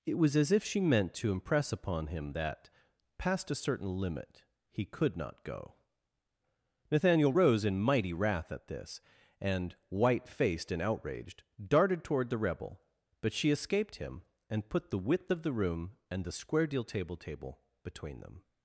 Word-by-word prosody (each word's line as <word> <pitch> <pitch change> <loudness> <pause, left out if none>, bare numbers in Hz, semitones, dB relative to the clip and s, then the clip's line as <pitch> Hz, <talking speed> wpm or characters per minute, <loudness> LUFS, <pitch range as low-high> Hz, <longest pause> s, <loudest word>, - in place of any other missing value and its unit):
It - - -1
was 155 -3 +4
as 150 +1 +5
if 210 0 +6
she 215 -1 -1
meant 115 - +3
to 115 -4 0
impress 140 +11 +1
upon 80 -5 -4
him 75 -3 -7
that 80 -3 -5 0.5
past 185 -3 -1
a - - 0
certain 135 -7 -1
limit 90 -4 -6 0.2
he - - -5
could - - -1
not - - -9
go. - - -10 1.2
Nathaniel 150 -2 +5
rose 120 - +6
in 95 -2 +1
mighty 110 -7 +3
wrath 95 -1 -1
at - - -11
this, - - -9 0.4
and, 95 -3 -2
white 120 +5 +2
faced - - -1
and - - -2
outraged, - - -4 0.2
darted 160 - +4
toward 130 -5 -1
the 120 - -1
rebel, 110 - -4 0.4
but 110 -1 -1
she 150 +7 +3
escaped 200 +8 0
him 65 -3 -10 0.3
and 110 0 -4
put 175 - -2
the 100 - -1
width 180 - +1
of 170 -3 0
the 155 -4 -1
room 90 0 -3
and 90 0 -4
the 90 - -7
square 160 +1 +1
deal 135 -4 -2
table 90 -6 -6
table 65 -4 -12 0.2
between - - -11
them. - - -19
110 Hz, 175 wpm, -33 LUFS, 95-150 Hz, 1.2 s, if